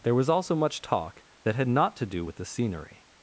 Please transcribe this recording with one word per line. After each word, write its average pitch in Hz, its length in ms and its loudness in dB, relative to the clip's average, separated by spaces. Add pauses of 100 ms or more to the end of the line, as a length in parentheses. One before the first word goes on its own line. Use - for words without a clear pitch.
There 120 120 2
was 131 140 4
also 175 260 2
much 156 260 0
talk 87 420 -4 (200)
that 110 120 0
had 131 120 0
not 147 300 2
to 127 80 -4
do 92 200 -4
with 82 140 -10
the 92 80 -8
scenery. 92 640 -6 (160)